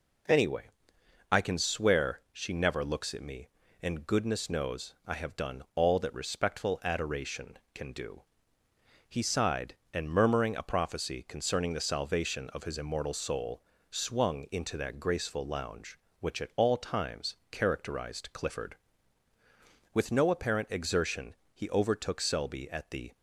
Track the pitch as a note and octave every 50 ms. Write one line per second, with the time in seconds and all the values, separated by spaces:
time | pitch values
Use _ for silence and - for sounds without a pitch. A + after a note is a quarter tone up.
0 | _ _ _ _ _ - D#3+ D3+ A2+ D2+ C2 A#1 - - _ _ _ _ _ _
1 | _ _ _ _ _ _ F#2 G2+ - - F#2 E2 - - - - G#2+ G#2+ F#2+ D#2+
2 | C#2+ B1 - - _ _ _ - - - F#2 E2+ F2+ F2 D2+ D2 D2 C#2+ D2+ D2
3 | - - - - - C#2+ C2 B1 D2+ _ _ _ _ _ _ _ - F2 E2+ D2+
4 | D2 - A2 A2 G#2+ A2+ G#2+ - - - E2+ D#2 C#2 B1+ B1 B1+ - - - _
5 | _ - E2 - E2+ D2+ - - D#2 C2+ C2 C2 - _ _ E2 E2 F2 F2+ F#2
6 | - C#2+ - B1 - - - - - G2+ - - - G#2 F#2 - - F2+ E2+ D#2+
7 | D#2+ D2+ D2 C#2+ C#2 - - - B1 - - - _ _ _ - D2+ C2+ B1 -
8 | B1 G#1 G1+ G1+ _ _ _ _ _ _ _ _ _ _ _ _ _ _ _ _
9 | _ _ - A#2+ A2+ - - C3+ A#2 F#2 C#2 B1+ B1+ C2+ - _ _ _ - F2
10 | D#2+ D2+ E2 G2 A2 A#2 A#2 A#2 A2+ A2 A2 - - - - A2+ A2 - - -
11 | - - C2 B1+ - - - D2+ - - - F2+ F2 F2 E2 D2+ - - - C#2+
12 | C#2+ C#2+ F2 E2+ E2 - - - C2 - - D2+ - E2+ D#2+ D2+ D2 D2+ D#2 D2+
13 | D2 D2 C#2+ - - - D2 C2 A#1+ A#1+ B1 - _ _ _ _ _ _ - -
14 | - - B2 A#2+ B2 F#2+ D2+ C#2 C#2 - - F2+ D#2+ - - D#2 C#2 C2 B1 C#2+
15 | - F2+ F2 F2 - - - D2 C#2 C#2 D2 C#2+ B1+ A#1 A1 A#1 - - - _
16 | _ _ _ _ - E2 - - D#2 - _ - A#2 B2 B2 A#2+ - - - A2
17 | E2 B1 A#1 - - - - _ _ _ - - - G2 D#2 - - - C#2+ B1+
18 | B1 A#1 A#1 - - - _ - - - - - A1 - - _ _ _ _ _
19 | _ _ _ _ _ _ _ _ _ _ _ _ _ - _ _ _ _ _ A2
20 | - - A#2+ B2+ D3+ F3 F3+ - - A#2+ A2 G#2+ G#2+ - - F2+ D#2 - - F2
21 | E2 - - - B1+ A#1 - _ _ _ _ _ G#2 - - G2 G#2 G#2+ G#2+ -
22 | - - F#2 - - - - D#2+ C#2+ C2+ C#2+ C2 C2 C2+ D#2+ D#2 - _ - C2+
23 | A#1+ A1+ _ _